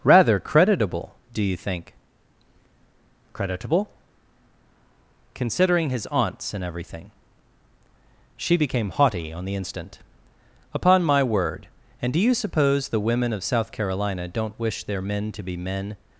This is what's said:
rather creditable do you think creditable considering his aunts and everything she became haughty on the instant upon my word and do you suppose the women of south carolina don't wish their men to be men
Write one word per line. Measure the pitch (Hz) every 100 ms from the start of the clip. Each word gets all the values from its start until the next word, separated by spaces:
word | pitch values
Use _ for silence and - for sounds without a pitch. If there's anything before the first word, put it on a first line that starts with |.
rather | 127 180 131 101
creditable | - 151 190 170 101 90 - - _
do | -
you | 101 92
think | - 90 - - _ _ _ _ _ _ _ _ _ _ _ _ _
creditable | - 95 90 113 170 208 _ _ _ _ _ _ _ _ _ _ _ _ _ _
considering | - 120 - 180 175 160
his | 127 -
aunts | 147 101 - -
and | 101
everything | 90 82 85 82 95 _ _ _ _ _ _ _ _ _ _ _ _ -
she | - 170
became | 151 127 104
haughty | - 139 95 80
on | 82 95
the | 98
instant | 95 87 85 - - _ _ _ _ _ _
upon | - 180 185
my | 165 143
word | 127 104 85 87 - _ - -
and | 123
do | 143
you | 226
suppose | 247 190 160 139 139 -
the | 110
women | 104 120 120
of | 107
south | - 120 113
carolina | - 101 95 101 92 87
don't | 110 110 107
wish | 117 -
their | - 98
men | 98 104 107
to | 104
be | 92 90
men | 90 95 101 104 _